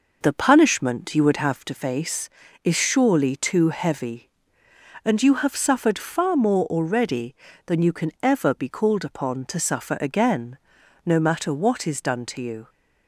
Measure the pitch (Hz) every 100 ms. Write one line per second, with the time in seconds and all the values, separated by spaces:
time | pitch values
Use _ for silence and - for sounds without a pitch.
0 | _ _ 151 - - 294 311 - 131 120
1 | - 151 147 - 143 131 - 139 139 127
2 | 165 - - _ - _ 175 165 - 269
3 | 247 165 135 139 - 185 165 - 175 143
4 | 120 117 _ _ _ _ _ _ - -
5 | - 214 269 262 277 - - 262 226 196
6 | - - 370 330 214 196 - 165 160 220
7 | 226 120 117 _ - - - 165 170 -
8 | 170 _ 262 277 156 127 127 - 214 208
9 | 147 - 135 127 131 175 - 135 - 151
10 | 139 196 240 156 120 127 _ _ _ _
11 | - 165 160 165 - 143 214 247 175 139
12 | 143 123 117 - 123 113 113 _ _ _